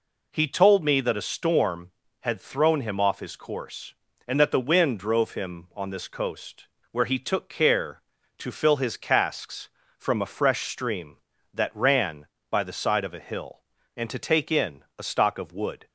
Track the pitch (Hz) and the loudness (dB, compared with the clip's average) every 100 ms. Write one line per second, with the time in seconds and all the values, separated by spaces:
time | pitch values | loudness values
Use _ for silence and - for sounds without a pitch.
0 | _ _ _ - 156 - 202 202 151 139 | _ _ _ -4 -2 6 6 8 4 2
1 | 123 104 - - 165 165 104 87 90 _ | 2 -2 -4 -4 0 2 2 -2 -10 _
2 | _ _ 127 110 - 131 160 156 113 98 | _ _ -4 -4 -8 2 2 2 -2 2
3 | 101 - 90 - - 101 69 - - _ | 0 0 -8 -12 -8 -8 -8 -14 -16 _
4 | _ _ - 139 147 139 123 175 160 107 | _ _ -4 0 2 2 2 2 2 0
5 | 101 113 110 110 92 87 87 104 98 95 | 0 0 0 -4 -6 -8 -12 -8 -6 -6
6 | - - 101 82 - - - _ _ 117 | -10 -6 -6 -6 -16 -20 -20 _ _ -2
7 | 110 131 - 190 _ - 156 110 76 71 | 0 -2 -2 -4 _ 2 4 4 -2 -10
8 | _ _ _ _ 165 - 156 143 127 - | _ _ _ _ -10 2 4 4 0 -4
9 | - 127 87 - - - - _ _ _ | 0 2 2 -6 -14 -14 -16 _ _ _
10 | - 117 98 - 139 123 - - 123 98 | -2 -2 -2 2 2 2 -6 -6 -4 -4
11 | 76 - _ _ _ - 107 107 127 139 | -8 -18 _ _ _ -4 -4 2 2 2
12 | 90 76 73 _ _ 104 92 - 117 107 | 0 -6 -18 _ _ -2 -2 -4 0 0
13 | 95 82 - 104 76 - _ _ _ - | -2 -10 -8 -8 -8 -16 _ _ _ -10
14 | 117 127 - 156 151 156 98 69 _ - | -8 -8 0 -2 2 -2 -2 -6 _ -12
15 | - - 120 - 85 92 104 71 - | -6 2 2 0 -10 -6 -6 -6 -16